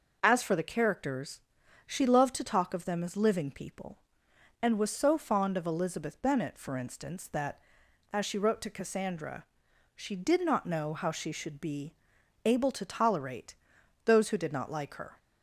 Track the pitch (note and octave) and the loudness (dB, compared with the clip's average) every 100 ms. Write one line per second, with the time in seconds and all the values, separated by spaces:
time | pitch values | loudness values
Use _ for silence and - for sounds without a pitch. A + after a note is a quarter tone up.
0 | _ _ G3+ A#3+ - F3 D#3 A#3 A3+ F3+ | _ _ 4 4 4 0 0 0 0 0
1 | D3 C3 C#3 - _ _ _ - - - | -4 -6 -8 -14 _ _ _ -20 -12 -2
2 | B3+ B3 C4 - A#3+ G3+ F3+ F3 F3+ E3+ | 6 6 6 0 -2 0 0 -4 -4 -4
3 | E3+ G3+ A3 F3+ C#3 - - - - - | -4 2 2 2 -4 -8 -14 -14 -18 -18
4 | _ _ _ _ _ _ A#3+ G#3+ G#3+ - | _ _ _ _ _ _ 0 2 0 2
5 | C#4+ D#4 - G3+ G3 F#3+ E3+ D#3+ F3+ F3 | 2 2 2 0 2 0 -2 -2 -2 -4
6 | D3 - B3+ C#4 D3 - - C3 B2 - | -8 -2 0 2 0 -8 -8 -6 -6 -10
7 | C#3+ F3 - D3+ C#3+ - _ _ _ _ | -10 -10 -6 -6 -6 -8 _ _ _ _
8 | _ G#3 G3+ G3+ G#3+ A3 G#3 - F3+ G3 | _ -4 -4 0 0 0 -8 -10 -8 -6
9 | F#3+ E3+ C#3+ B2+ _ _ _ _ _ - | -6 -6 -8 -10 _ _ _ _ _ -16
10 | - G3 F#3 F4+ F4 A#3+ - E3 D3+ D3 | -8 -4 2 2 2 0 0 -2 -2 -2
11 | E3 - D#3+ D#3 E3 C#3+ D#3+ C#3+ C#3 _ | -4 -2 -6 -6 -8 -6 -6 -6 -8 _
12 | _ _ _ _ A3 B3 C4+ - G3 - | _ _ _ _ 2 4 2 -2 -10 2
13 | A3+ F3+ C3 B2 - - _ _ _ _ | 2 2 -4 -10 -12 -20 _ _ _ _
14 | - A3 G#3+ G3+ E3 C#3+ A2+ D#3 C#3+ - | 6 6 6 -2 -2 -2 -4 -6 -8 -10
15 | - - _ _ | -14 -14 _ _